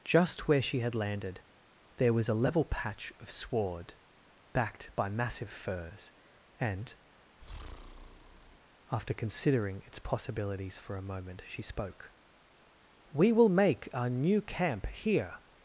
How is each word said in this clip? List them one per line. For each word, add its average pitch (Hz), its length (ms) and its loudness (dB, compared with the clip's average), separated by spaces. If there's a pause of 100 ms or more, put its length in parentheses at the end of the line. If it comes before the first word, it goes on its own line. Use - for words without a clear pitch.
Just - 440 4
where 143 140 6
she 131 180 -2
had 120 160 -2
landed, 101 460 -4 (560)
there 120 160 6
was 113 140 4
a 117 60 2
level 135 320 4
patch - 540 -4
of 107 100 -16
sward, 90 680 -2 (560)
backed - 420 -2
by 101 140 0
massive 110 420 -2
firs 92 640 -8 (480)
and, 104 340 -4 (2000)
after 113 240 -2
considering 107 680 0
its - 160 -10
possibilities 101 800 -4
for 101 180 -10
a 95 60 -6
moment 92 440 -8
she - 160 -10
spoke: - 500 -8 (1000)
"We 175 180 6
will 226 180 8
make 180 440 4
our 123 160 0
new 151 320 2
camp 151 460 -2
here! 143 520 -2 (260)